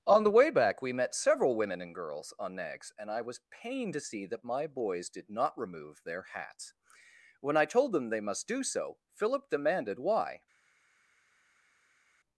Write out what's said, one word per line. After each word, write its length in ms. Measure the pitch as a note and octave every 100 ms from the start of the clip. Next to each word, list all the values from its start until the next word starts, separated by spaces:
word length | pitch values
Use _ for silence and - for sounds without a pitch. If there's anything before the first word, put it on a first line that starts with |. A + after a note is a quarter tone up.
| -
On 160 | -
the 80 | G#3+
way 180 | G#3+ D4+
back, 320 | F3+ G#2+ -
we 120 | B2+
met 200 | B2 B2
several 420 | - - D4+ E3
women 240 | A2 G#2 F2+
and 140 | F2
girls 400 | F2 D#2+ D2 - -
on 160 | G2
nags, 360 | F#2 E2 C#2 - -
and 140 | G#2+
I 100 | A2
was 200 | A#2 A#2+ _
pained 420 | - A#3 C4+ A3+
to 60 | D3
see 260 | - G#2+
that 180 | F#2+ A2+
my 220 | A#2+ B2+
boys 460 | D#3 C3 G#2+ F2 F2
did 180 | F#2+ -
not 280 | G#2+ C#3 -
remove 440 | G#2 E2+ D2+ D2
their 200 | - E2+
hats. 500 | - G2 - - - _ _ - - - - _
When 160 | C3+
I 100 | D3+
told 260 | D#3 A#3 C#4
them 180 | E3+ A#2
they 120 | A2
must 260 | G#2 G2 -
do 160 | B3+
so, 340 | C4 - D2 - _
Philip 380 | - G#3+ C#4 _
demanded 500 | D3 C#3+ F3+ A2 G2
why. 420 | D#3 G#3+ D2+ C#2 _ _ _ _ _ _ _ _ _ _ _ _ _ _ _ _ _ _ _